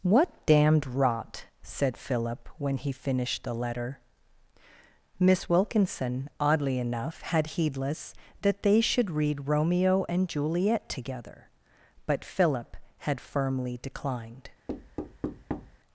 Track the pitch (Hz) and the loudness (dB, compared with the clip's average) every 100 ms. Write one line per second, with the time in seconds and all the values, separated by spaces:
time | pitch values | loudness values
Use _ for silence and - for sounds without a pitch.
0 | 175 220 349 - - 151 151 156 135 127 | 4 4 4 -2 4 6 6 4 2 0
1 | 131 117 - - - _ - - 139 - | 2 0 -8 -14 -18 _ -16 -2 -2 -2
2 | - 120 117 120 - - 143 135 143 131 | -4 -2 -2 -6 -10 -6 -4 -2 -4 -4
3 | - 127 123 - 127 117 120 120 120 135 | -2 -2 -2 -6 -6 -4 -4 -4 -6 -8
4 | _ _ _ _ _ _ - - - _ | _ _ _ _ _ _ -20 -20 -20 _
5 | _ - 180 185 - 175 208 214 190 - | _ 2 4 4 4 2 2 0 0 -2
6 | 123 127 135 _ 147 151 139 127 120 120 | -4 -4 -8 _ 2 2 2 0 -2 -2
7 | 135 - - 165 151 - 156 135 135 156 | -6 -8 -2 -2 0 -2 -2 0 -4 -4
8 | - - - - 202 196 202 214 226 - | -10 -18 -20 -2 0 2 4 4 4 0
9 | 202 151 147 143 135 151 160 180 185 190 | 0 2 0 0 0 2 2 4 4 2
10 | - 175 185 147 151 170 196 226 - - | 2 0 0 0 0 2 2 0 -4 -10
11 | 123 127 - - - _ _ _ _ - | -8 -10 -12 -20 -20 _ _ _ _ -12
12 | - 139 - - 170 131 - - - _ | -4 -4 -4 2 2 2 -4 -14 -14 _
13 | - 135 - 143 135 131 127 123 135 - | -4 -4 -2 -2 0 -2 -4 -6 -8 -6
14 | 143 123 113 123 - - - - - - | -4 -4 -8 -14 -18 -16 -10 -10 -10 -12
15 | - - - - - - - - _ | -12 -8 -10 -10 -8 -10 -10 -20 _